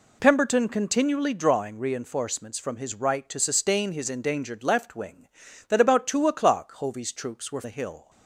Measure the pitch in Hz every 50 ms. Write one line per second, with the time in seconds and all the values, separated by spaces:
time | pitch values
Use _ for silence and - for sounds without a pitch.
0 | _ _ _ _ - 269 285 269 277 - 247 247 240 214 - 214 208 - - 233
1 | 269 294 285 277 285 285 247 170 156 156 135 107 104 107 107 107 123 135 131 123
2 | 120 - - 143 120 110 - - - 110 113 - - 135 123 117 135 127 113 104
3 | 127 139 139 139 135 _ - 143 - 156 135 - - 196 196 202 208 202 165 151
4 | 131 123 131 127 120 147 147 147 135 117 120 107 120 151 214 240 - - - 113
5 | 104 87 - - - _ _ - - - - - - _ 214 220 233 254 262 247
6 | 254 - - 285 302 311 302 - 226 170 113 87 - - - - 143 135 123 127
7 | 117 - - - - 127 113 _ - - 143 135 - 117 101 143 127 95 82 78
8 | - _ _ _ _